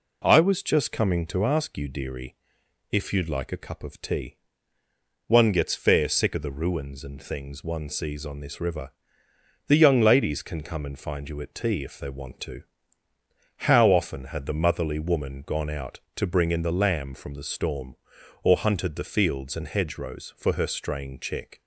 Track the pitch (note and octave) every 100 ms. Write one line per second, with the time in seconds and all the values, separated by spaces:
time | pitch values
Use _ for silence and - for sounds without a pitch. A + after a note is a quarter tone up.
0 | _ _ - B2 F3+ F#3+ - D3+ - -
1 | G2+ F2 E2 F#2+ A2+ D3+ - - C#2+ C2
2 | C2 B1+ B1+ _ _ _ _ _ _ G2+
3 | - G2 E2 C#2 C2+ F2+ - - D2 -
4 | - D#2+ B1+ _ _ _ _ _ _ _
5 | _ _ _ A#2 A2+ F2 D#2+ - - F2
6 | D2 - - E2 C#2+ C#2 E2+ E2+ C#2 C#2
7 | C#2+ C#2 - D2+ C#2 C#2+ E2 E2 D2 -
8 | D#2 D2 D2+ C#2+ C#2+ - E2+ D#2 C2+ _
9 | _ _ _ _ _ _ - D3+ D3+ C3
10 | A2 C3+ G2+ C#2+ - E2 D2+ D#2+ C#2+ C#2
11 | - C#2+ C#2+ D2 C#2+ - A2+ F2+ C2+ -
12 | C#2 C2+ C2 - - B1+ - _ _ _
13 | _ _ _ _ _ _ - C3 A2+ F2+
14 | - D2 C2 D#2 C#2 D2+ E2+ E2 D#2+ D2+
15 | D#2+ E2 C#2 C2+ C#2 D#2 D2+ D2+ C2 -
16 | _ - F#2 F2+ E2+ E2+ E2+ F2 G2+ D#2+
17 | C#2 C2+ D2 C#2+ C#2+ - E2+ C#2 C2 -
18 | _ - - _ F#2 F2+ G#2+ G2+ F2+ D#2
19 | - - F#2 C#2 C2+ D#2+ D#2 G#2 E2 -
20 | C2 - - _ G2 E2 D#2+ - - C#2+
21 | C2+ C2+ - C#2+ - -